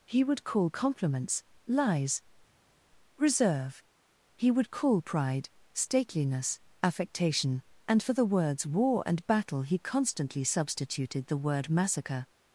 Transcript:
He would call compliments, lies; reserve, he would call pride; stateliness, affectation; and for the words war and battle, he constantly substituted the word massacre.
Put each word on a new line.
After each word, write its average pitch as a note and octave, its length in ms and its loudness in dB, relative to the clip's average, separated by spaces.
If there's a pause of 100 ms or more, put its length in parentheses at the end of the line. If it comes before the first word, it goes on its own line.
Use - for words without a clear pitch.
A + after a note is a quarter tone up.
He B3+ 180 2
would C4+ 200 0
call F#3 260 2
compliments, D#3+ 720 -2 (240)
lies; G#3 540 0 (960)
reserve, F3 680 2 (540)
he B3 140 2
would B3 200 2
call A#3 320 2
pride; C3+ 460 -2 (260)
stateliness, C#3+ 840 -2 (240)
affectation; D3 800 0 (240)
and A3 160 4
for C4 100 -2
the B3 120 2
words E3 420 0
war A3 400 0
and F3 200 -2
battle, G#3 360 0
he D#3 160 0
constantly D3 680 -2
substituted - 800 -4
the D3 100 -4
word C#3 320 -2
massacre. D#3+ 580 -2 (280)